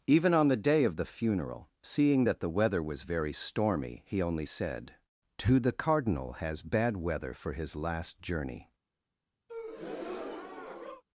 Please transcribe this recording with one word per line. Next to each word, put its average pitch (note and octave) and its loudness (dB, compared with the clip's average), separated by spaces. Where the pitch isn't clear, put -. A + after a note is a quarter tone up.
Even E3 6
on D#3 6
the C3+ 6
day C#3+ 4
of F#2+ 2
the E2 -2
funeral, D#2+ -2
seeing C#3+ 4
that A2 2
the F2+ -2
weather F#2+ 2
was C#2+ -6
very D#2+ -2
stormy, E2 0
he F#2+ -2
only E2 0
said," C#2 -6
to C3 6
The A#2+ 2
cardinal G#2+ 0
has D#2+ -4
bad A2 0
weather D2+ -4
for - -6
his D#2 -6
last E2 -6
journey C2+ -6